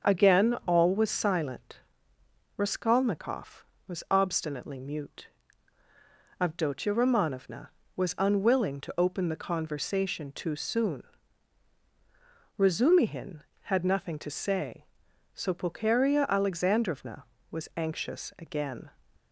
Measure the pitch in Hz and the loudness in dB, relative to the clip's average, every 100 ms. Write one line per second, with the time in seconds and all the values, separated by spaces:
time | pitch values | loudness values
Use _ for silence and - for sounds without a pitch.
0 | - 180 196 180 226 240 - 170 175 196 | 2 6 8 8 4 0 2 4 4 2
1 | 220 - 208 185 143 127 _ - _ _ | 0 0 0 0 -2 -8 _ -20 _ _
2 | _ _ _ _ _ - 202 - 233 240 | _ _ _ _ _ -6 -4 -2 2 2
3 | 262 160 - - - - _ _ - 170 | 2 -2 -6 -8 -10 -20 _ _ -12 -10
4 | - 190 196 - 156 139 - 135 135 151 | 0 2 2 -2 -4 -6 -8 -10 -6 -6
5 | 143 - - _ _ _ _ _ _ _ | -8 -14 -20 _ _ _ _ _ _ _
6 | _ _ _ _ 175 - 147 139 208 208 | _ _ _ _ -4 0 -4 -2 -2 0
7 | 254 240 160 131 - 120 120 _ _ - | 2 2 0 -2 -8 -14 -14 _ _ -4
8 | 180 - 196 202 208 262 180 139 - - | -2 0 2 2 4 2 0 -4 -6 0
9 | 180 185 175 151 - 165 160 151 - 190 | 0 0 -2 -4 -4 -4 -2 -4 -2 -2
10 | 196 - 143 - 160 151 - 226 214 135 | -2 -4 -8 -6 -4 -4 -4 -2 -2 -4
11 | - _ _ _ _ _ _ _ _ _ | -12 _ _ _ _ _ _ _ _ _
12 | _ _ _ _ _ - 196 170 269 359 | _ _ _ _ _ 2 2 4 6 6
13 | 208 131 117 151 _ _ - 185 180 190 | 4 -2 -8 -12 _ _ -4 0 2 0
14 | 180 156 - - - 196 139 - - _ | -2 -6 -8 -6 -2 -2 -2 -10 -20 _
15 | _ _ _ - - 175 175 - 220 240 | _ _ _ -6 -4 -2 -4 -2 0 2
16 | 277 285 285 196 202 170 180 220 208 143 | 2 2 2 2 0 0 0 2 0 -4
17 | 123 110 - _ _ 165 - - 160 165 | -8 -12 -16 _ _ -10 -8 -6 -4 -4
18 | - 131 - - 160 151 143 120 - _ | -8 -8 -12 -14 -8 -6 -4 -6 -12 _
19 | _ _ _ | _ _ _